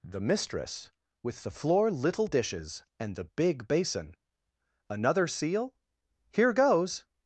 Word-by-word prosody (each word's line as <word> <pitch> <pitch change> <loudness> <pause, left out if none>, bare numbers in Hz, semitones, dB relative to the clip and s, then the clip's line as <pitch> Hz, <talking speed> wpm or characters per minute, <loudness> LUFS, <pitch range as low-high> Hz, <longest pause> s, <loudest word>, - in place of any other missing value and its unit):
The - - -10
Mistress, - - -2 0.3
with 120 -1 -7
the 105 - -7
floor 185 - +3
little 175 - 0
dishes 85 - -2
and 105 -4 -7
the 90 - -8
big 145 - -1
basin? 145 - -1 0.7
Another 120 - +2
seal? 205 +12 -2 0.6
Here 240 +3 +5
goes! 255 -10 +3
160 Hz, 125 wpm, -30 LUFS, -, 0.7 s, Here